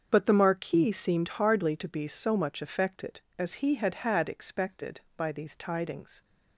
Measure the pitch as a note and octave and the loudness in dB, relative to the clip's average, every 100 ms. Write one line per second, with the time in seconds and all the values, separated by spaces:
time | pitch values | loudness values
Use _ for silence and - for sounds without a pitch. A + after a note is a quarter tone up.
0 | _ G#3 G3 G3+ G3 F#3+ - E3+ C#4 G3 | _ 4 6 6 6 4 2 2 4 0
1 | - E3+ E3+ - G#3+ G#3+ E3 D#3 F3+ D#3+ | 0 0 0 0 2 2 0 -4 -6 -6
2 | D3 - A3+ G#3+ D3 - D3 - F#3+ - | -6 -4 -2 0 -2 -4 -8 -2 -4 -4
3 | - - _ - F3+ - C#4 C4+ G#3+ - | -12 -12 _ -8 -6 -2 -2 0 -2 -2
4 | A#3+ G3 D#3 - - - F#3+ - C#3+ - | 0 0 0 -6 -8 -4 -4 -6 -12 -12
5 | _ - D#3+ D3 D#3 - - E3 E3 C#3+ | _ -6 -6 -6 -10 -12 -6 -6 -6 -8
6 | - - _ _ _ | -14 -20 _ _ _